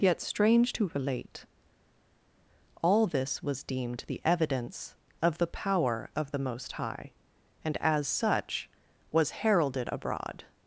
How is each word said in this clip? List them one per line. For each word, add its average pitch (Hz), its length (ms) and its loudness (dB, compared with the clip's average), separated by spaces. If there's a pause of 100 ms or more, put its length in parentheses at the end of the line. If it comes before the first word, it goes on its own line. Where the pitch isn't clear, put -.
Yet, 185 180 4
strange 233 540 4
to 208 200 0
relate, 131 500 -4 (1400)
all 208 240 6
this 135 380 -2
was 143 200 -2
deemed 123 440 -4
the - 180 -6
evidence 147 720 0 (260)
of 165 160 2
the 170 100 2
power 127 680 -2
of 151 160 -4
the 139 80 -4
Most 127 340 -6
High; - 400 -8 (500)
and, 156 160 -2
as 147 300 0
such, - 600 -2 (400)
was - 340 0
heralded 147 480 2
abroad. - 520 -6 (220)